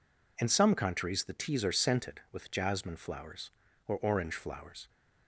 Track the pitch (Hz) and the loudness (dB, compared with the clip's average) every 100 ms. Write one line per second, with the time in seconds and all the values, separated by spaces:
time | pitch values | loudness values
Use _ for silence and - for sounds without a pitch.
0 | _ _ _ - 117 - 214 196 92 87 | _ _ _ -2 2 6 6 6 0 0
1 | 87 95 - - - 139 98 - - 127 | -2 -2 -4 -6 -2 0 2 2 4 2
2 | - - - - - - 95 98 92 82 | 0 -14 -12 -14 -6 -2 0 -2 -4 -8
3 | - 71 76 87 - _ _ _ - 101 | -8 -8 -10 -14 -16 _ _ _ -6 -2
4 | 104 101 82 - - 69 73 - - _ | 2 2 0 -6 -8 -10 -12 -18 -20 _
5 | _ _ | _ _